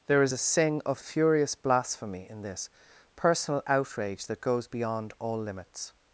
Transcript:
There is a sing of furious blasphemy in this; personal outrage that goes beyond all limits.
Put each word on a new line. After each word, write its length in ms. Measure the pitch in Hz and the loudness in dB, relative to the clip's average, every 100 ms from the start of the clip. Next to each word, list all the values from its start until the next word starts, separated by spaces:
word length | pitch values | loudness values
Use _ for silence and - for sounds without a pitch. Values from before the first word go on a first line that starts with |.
| - | 4
There 140 | 143 | 4
is 120 | 135 | 4
a 60 | 127 | 2
sing 440 | - - 156 151 - | 0 2 2 0 -2
of 100 | 135 | -4
furious 580 | - 156 160 156 143 | -4 2 4 4 2
blasphemy 720 | - 135 127 123 - 107 92 95 | -2 2 2 2 -8 -8 -10 -10
in 140 | 110 | -10
this; 300 | 104 90 - _ - - _ | -10 -10 -12 _ -20 -20 _
personal 460 | - 170 165 - 143 - | 0 2 2 0 -4 2
outrage 580 | 139 135 - 104 98 - | 0 0 -4 -6 -6 -8
that 180 | 110 | -4
goes 260 | 131 123 117 | 0 0 -2
beyond 460 | 120 113 113 110 - | -4 -2 -2 -6 -8
all 200 | 113 113 | -6 -4
limits. 560 | 107 95 87 - - _ _ | -6 -8 -12 -14 -14 _ _